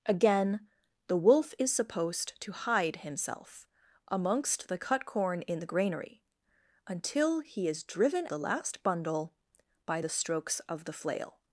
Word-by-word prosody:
Again, 205 0 +4 0.4
the 180 - +2
Wolf 265 - +7
is 260 0 +3
supposed 175 -9 -1
to 205 - -7
hide 190 -5 +1
himself 145 -2 -6 0.4
amongst 195 +8 +1
the 185 - -3
cut 265 +7 0
corn 185 -5 -1
in 170 -1 -4
the 170 - -7
granary, 195 +6 -2 0.6
until 295 - +1
he 245 - -4
is 155 0 -2
driven 345 - +1
the - - -4
last 145 - -2
bundle 165 -4 -1 0.5
by 165 0 -1
the 160 -1 -3
strokes 160 -1 0
of 165 -1 -8
the 160 - -7
flail. - - -6
185 Hz, 145 wpm, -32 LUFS, 165-230 Hz, 0.6 s, Wolf